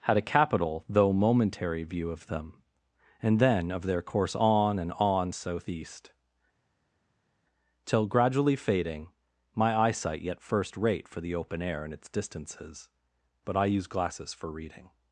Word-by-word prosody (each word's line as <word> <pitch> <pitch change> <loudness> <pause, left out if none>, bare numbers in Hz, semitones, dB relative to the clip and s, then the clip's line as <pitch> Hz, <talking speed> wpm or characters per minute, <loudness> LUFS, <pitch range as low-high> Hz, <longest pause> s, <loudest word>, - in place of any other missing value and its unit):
Had 110 -2 +4
a - - +4
capital 105 - +2
though 100 -1 +5
momentary 95 -6 +2
view 85 0 -5
of 80 -1 -9
them, 80 -1 -9 0.6
and 110 -1 +3
then 110 -10 +4
of 95 -1 -5
their 95 -2 -1
course 95 +1 -2
on 105 -2 +4
and 85 0 -5
on 95 -3 +1
southeast, 85 -2 -8 1.7
till 110 -2 +2
gradually 130 +6 +4
fading 85 - -2 0.5
(my 110 0 +3
eyesight 110 -8 +1
yet - - -7
first - - -2
rate - - 0
for 85 - -9
the 85 +1 -5
open 85 0 -5
air 85 -4 -4
and 75 0 -9
its - - -19
distances, - - -9 0.5
but 100 - -5
I 100 - +4
use 100 -2 0
glasses 90 -3 -4
for 80 -1 -10
reading.) 80 0 -14
95 Hz, 150 wpm, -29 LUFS, 85-110 Hz, 1.7 s, though